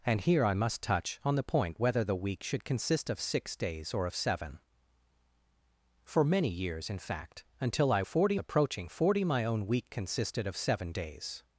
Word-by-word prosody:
And 115 -4 +2
here 170 -4 +5
I 100 -5 +3
must 115 +3 0
touch - - -1
on 140 0 +2
the 135 - +1
point 85 -8 0
whether 120 0 +3
the 100 -2 0
week 95 +1 -4
should 140 - -3
consist 140 +5 0
of - - -2
six - - -2
days 80 0 -5
or 95 -3 0
of 90 - -7
seven. - - -2 1.4
For 155 - +3
many 170 0 +3
years 85 -2 -4
in 100 - -4
fact, 85 - -8
until 130 +1 +3
I 100 - +4
forty 195 - +3
approaching 130 - 0
forty 200 +4 +3
my 130 -10 +1
own 110 -3 -1
week 120 +1 -1
consisted 95 -2 -3
of - - -5
seven 85 -2 -1
days. 80 -8 -7
115 Hz, 185 wpm, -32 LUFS, 95-145 Hz, 1.4 s, here